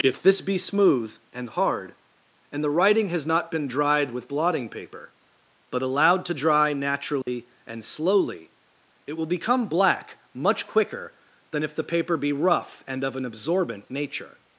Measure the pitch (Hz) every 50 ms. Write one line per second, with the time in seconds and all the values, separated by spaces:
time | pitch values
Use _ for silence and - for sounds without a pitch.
0 | - 135 123 - - 190 190 196 147 180 196 175 - - 202 202 202 190 147 123
1 | 113 107 - - _ _ - 123 123 113 - 175 190 170 127 104 95 92 - _
2 | _ _ _ _ _ _ _ _ _ _ - 143 151 147 147 165 185 208 214 220
3 | 214 185 170 165 139 156 160 170 170 - 165 160 147 131 120 139 147 143 147 147
4 | 143 131 117 123 - - 139 143 160 175 175 143 120 107 - 110 90 - - -
5 | 78 - _ _ _ _ _ _ _ _ _ _ _ _ - 127 131 131 131 139
6 | 151 165 185 185 - - - 139 143 160 151 151 151 151 147 139 139 143 143 -
7 | - - 147 135 127 127 123 120 117 _ _ _ _ - 117 117 107 - - -
8 | 156 175 208 202 165 120 98 82 82 - _ _ _ _ _ _ _ _ _ _
9 | _ - 156 160 165 156 180 170 - 214 247 262 233 180 156 175 196 180 131 95
10 | - - - _ _ _ _ 123 147 190 220 - - - - 220 214 - - 101
11 | 90 82 - _ _ _ _ _ _ _ - 147 156 147 - - 151 - 170 170
12 | 160 170 170 143 135 143 143 139 160 185 170 123 - - - - - - 131 131
13 | 131 135 117 131 131 123 107 107 101 147 175 190 180 120 110 101 - _ 127 143
14 | 147 143 - - 95 69 55 _ _ _ _